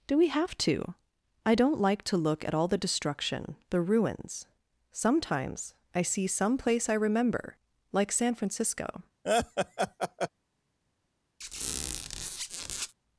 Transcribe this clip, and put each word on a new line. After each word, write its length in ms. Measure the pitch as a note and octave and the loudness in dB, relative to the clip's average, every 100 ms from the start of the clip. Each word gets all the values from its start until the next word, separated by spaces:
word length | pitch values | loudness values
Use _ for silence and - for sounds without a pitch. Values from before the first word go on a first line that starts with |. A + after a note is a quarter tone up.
| - | 2
Do 100 | C#4+ | 4
we 100 | E4+ | 6
have 300 | C#4+ F4 - | 4 0 0
to? 360 | - C#3 - - _ _ _ _ | 0 0 -4 -12 _ _ _ _
I 100 | A3 | 2
don't 240 | A#3 C4 D#4 | 4 4 4
like 240 | G3 G3+ | 2 2
to 140 | - F3+ | 0 2
look 280 | D#3 D#3 | 2 0
at 80 | - | 0
all 140 | D#3 F3 | 0 2
the 100 | F#3+ | 0
destruction, 760 | F#3 - D3+ C#3+ - C3 - D3 _ | 0 -2 -4 -4 -4 -6 -6 -12 _
the 120 | F3+ | -2
ruins. 640 | E3+ A3 E3+ - - - - _ _ _ _ | 2 2 2 -2 -10 -14 -16 _ _ _ _
Sometimes 840 | - G#3+ D#4 - C#3+ C3+ - - _ _ | -2 2 2 0 -4 -4 -8 -12 _ _
I 60 | F3 | -2
see 260 | F3 - F#3+ | 0 0 -2
some 300 | - A3 C4 | 0 2 2
place 320 | A#3+ A#3 A3+ | 2 0 2
I 40 | |
remember, 640 | G#3+ G#3+ G#3+ A#3+ - - - _ _ _ | 2 2 2 2 0 -6 -18 _ _ _
like 200 | F#3+ G#3 | 0 2
San 240 | - A#3+ | 2 0
Francisco. 680 | A#3 G3 - A3+ - - - - _ - A3+ A3+ - F#3 - G3 _ F#3 - F3+ _ _ _ _ _ _ _ _ _ _ _ - - - - - - - - - - - - - - - _ _ | 0 -4 0 -2 -2 -6 -8 -18 _ 0 0 2 -4 -4 -2 -4 _ -8 -4 -6 _ _ _ _ _ _ _ _ _ _ _ -14 -6 -6 -4 -6 -8 -10 -12 -10 -10 -10 -10 -12 -10 -10 _ _